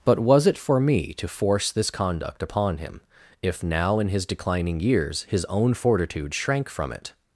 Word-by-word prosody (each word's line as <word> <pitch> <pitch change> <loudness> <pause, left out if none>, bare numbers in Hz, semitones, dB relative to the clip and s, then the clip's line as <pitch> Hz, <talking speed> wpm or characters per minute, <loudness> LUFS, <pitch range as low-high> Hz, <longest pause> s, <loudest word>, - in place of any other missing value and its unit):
But 120 -3 +5
was 135 - +6
it 200 - +5
for 135 -3 +2
me 140 +1 +1
to - - -7
force 100 0 0
this 110 0 0
conduct 90 -5 -4
upon 100 -5 -1
him, 80 - -12 0.4
if, - - -3
now 85 +5 +1
in 105 -2 0
his 95 -1 -1
declining 85 -3 -3
years, - - +1
his - - 0
own 115 +6 +1
fortitude 85 - 0
shrank 140 +7 -1
from 75 -5 -6
it? - - -11
100 Hz, 190 wpm, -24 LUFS, 85-120 Hz, 0.4 s, was